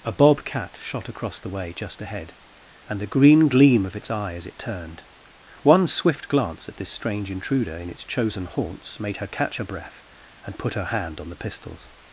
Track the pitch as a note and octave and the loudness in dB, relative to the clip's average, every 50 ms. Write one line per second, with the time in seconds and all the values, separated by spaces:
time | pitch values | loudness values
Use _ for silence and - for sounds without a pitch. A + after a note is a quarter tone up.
0 | - A#2 G#2 - C#3+ D3+ C#3+ - - - - A#2 F#2 - - - - - - A#2+ | -6 -6 4 6 6 6 6 4 0 -8 -8 -8 -8 -8 -12 -14 -12 -8 -8 -8
1 | - - A2 - - G2+ - - - F#2+ F#2+ G2 F#2 E2+ F2 - G#2 F#2 - - | -8 -10 -10 -6 -8 -8 -8 -8 -8 -6 -6 -6 -6 -6 -8 -8 -10 -10 -10 -10
2 | G#2+ F#2+ G#2+ F#2+ E2 E2+ - - - - - - - - - - - - G#2+ G2+ | -10 -8 -8 -10 -10 -12 -16 -20 -20 -20 -20 -20 -20 -20 -20 -20 -10 -8 -6 -6
3 | G#2 G#2 - C3+ C#3 D3 D3+ D#3 D#3+ C#3+ C3+ C3 C#3 C#3 B2 G#2+ F#2+ F#2+ G2 G#2+ | -6 -2 2 6 8 10 10 8 6 6 8 8 8 8 8 6 4 0 -4 -8
4 | - - A#2 G#2+ G#2 F#2 E2+ F2 E2 - - - - B2 G#2 F2+ E2+ D#2+ E2+ - | -6 -4 -4 -4 -4 -6 -6 -8 -10 -10 -12 -10 -8 -8 -6 -6 -8 -12 -14 -16
5 | - - - - - - - - - - - - - C#3+ D#3+ F#3+ F#3 D3+ - - | -18 -20 -20 -20 -20 -20 -20 -20 -20 -20 -20 2 6 6 8 8 6 2 -2 2
6 | - F3 C#3+ - - - - C#3+ A2+ F2 D#2 - - - - - - - - - | 2 2 0 0 -4 -2 0 0 0 -2 -8 -10 -12 -14 -10 -10 -10 -8 -8 -6
7 | - A#2+ G2+ G#2 G2+ F#2+ F#2+ F#2 - - C3+ C3+ A2 E2 D#2+ E2+ F2 F2 E2+ - | -4 -4 -4 -4 -4 -4 -6 -8 -4 -2 -2 0 0 -2 -6 -8 -8 -8 -10 -10
8 | - - - - A#2 G#2+ G2 G2+ F#2 F2 - C#3+ G#2+ E2 F#2+ - - - - - | -10 -6 -2 -2 -2 -2 -2 -4 -8 -4 -4 -4 -4 -4 -6 -12 -14 -16 -10 -8
9 | G#2+ G#2 G2 - G#2 F#2+ - - C#3+ - - - A2 - G2 E2 - - - - | -6 -6 -4 -6 -8 -10 -4 -4 -4 -4 -4 -6 -8 -8 -8 -10 -12 -14 -18 -20
10 | - - - - - - - - - - F#2+ - - A#2 - A2 F2+ - A#2 G#2+ | -20 -20 -20 -20 -20 -20 -20 -14 -12 -12 -10 -6 -6 -4 -4 -4 -6 -4 -4 -4
11 | F2+ E2 D#2+ D2+ D2+ E2+ F2 - - G#2+ - - - E2 E2+ - - - - - | -4 -6 -8 -10 -10 -12 -12 -8 -8 -10 -10 -10 -14 -14 -14 -14 -18 -20 -20 -20
12 | - - | -20 -20